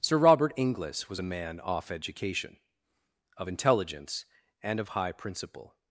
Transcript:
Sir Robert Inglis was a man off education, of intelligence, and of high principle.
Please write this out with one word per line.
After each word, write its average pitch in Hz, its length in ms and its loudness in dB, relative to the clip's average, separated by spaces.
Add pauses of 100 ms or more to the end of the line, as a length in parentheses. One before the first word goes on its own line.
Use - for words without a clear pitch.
Sir 160 140 2
Robert 151 380 8
Inglis 113 540 -2
was 92 100 -8
a 92 60 -6
man 87 360 -6
off 87 320 -4
education, 92 640 -6 (800)
of 90 120 -8
intelligence, 92 800 0 (360)
and 107 160 -2
of 104 100 -6
high 90 220 -2
principle. - 640 -12 (140)